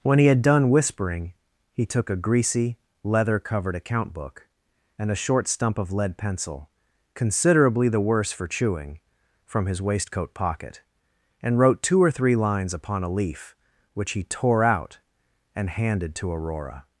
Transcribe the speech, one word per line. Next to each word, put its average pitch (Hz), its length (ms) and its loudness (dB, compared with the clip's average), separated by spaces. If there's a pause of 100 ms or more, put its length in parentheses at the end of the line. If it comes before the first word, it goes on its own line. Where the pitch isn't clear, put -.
When 139 140 4
he 143 80 8
had 135 160 6
done 139 300 4
whispering, 90 640 0 (400)
he 120 120 -2
took 117 240 -2
a 98 60 -2
greasy, 117 640 0 (260)
leather 107 360 0
covered 95 360 -4
account 110 380 -6
book, 71 340 -14 (500)
and 107 140 -4
a 101 40 0
short 127 320 0
stump 110 300 -2
of 92 160 -6
lead 101 240 -2
pencil, 87 520 -8 (440)
considerably 123 760 2
the 110 140 2
worse 107 300 0
for 90 160 -8
chewing, 78 500 -4 (480)
from 98 220 -2
his 92 120 -2
waistcoat 98 540 -4
pocket, - 480 -6 (600)
and 120 160 2
wrote 131 240 4
two 185 180 4
or 175 80 6
three 127 260 2
lines 101 380 0
upon 92 300 -6
a 87 80 -4
leaf, 92 440 -4 (380)
which 101 200 -6
he 98 100 -4
tore 117 400 0
out 107 340 0 (580)
and 98 140 -4
handed 98 460 -4
to 92 160 -6
Aurora. 78 540 -8 (140)